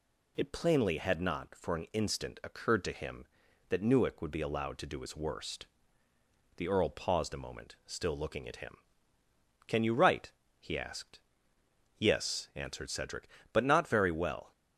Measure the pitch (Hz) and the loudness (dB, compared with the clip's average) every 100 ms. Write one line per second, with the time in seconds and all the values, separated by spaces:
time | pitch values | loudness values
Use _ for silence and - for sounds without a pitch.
0 | _ _ _ - - - 170 151 101 76 | _ _ _ -6 -6 -2 2 4 2 0
1 | 95 85 90 71 65 - - 82 - 110 | 0 0 0 -2 -8 -10 -4 -4 -2 -2
2 | 104 - 67 - - - - 110 82 71 | 0 -2 -6 -8 -14 -6 2 2 2 -6
3 | 67 62 - _ _ _ _ 90 110 131 | -8 -10 -18 _ _ _ _ 0 4 6
4 | 90 - 80 78 73 71 69 67 73 71 | 4 0 -6 -4 -2 -2 -4 -8 -10 -8
5 | 64 78 76 - - - - _ _ _ | -10 -6 -4 -4 -8 -12 -14 _ _ _
6 | _ _ _ _ _ - 87 98 80 - | _ _ _ _ _ -6 2 4 4 0
7 | - 87 73 71 62 58 57 - - - | 0 2 0 -6 -8 -12 -14 -20 -14 -4
8 | 90 71 76 76 62 - - - _ _ | -2 -2 -4 -6 -10 -10 -12 -14 _ _
9 | _ _ _ _ _ _ - 113 113 117 | _ _ _ _ _ _ -2 2 2 6
10 | 175 69 - _ _ _ - 76 62 - | 6 4 -6 _ _ _ -6 -4 -4 -10
11 | - - _ _ _ _ _ _ _ _ | -16 -20 _ _ _ _ _ _ _ _
12 | 104 71 - - - 73 67 - 67 - | 2 4 -2 -6 -8 -8 -8 -8 -8 -6
13 | 67 65 - - _ 110 131 156 156 113 | -6 -8 -12 -20 _ 2 4 4 4 4
14 | 95 80 82 60 - _ _ | 4 2 -2 -4 -12 _ _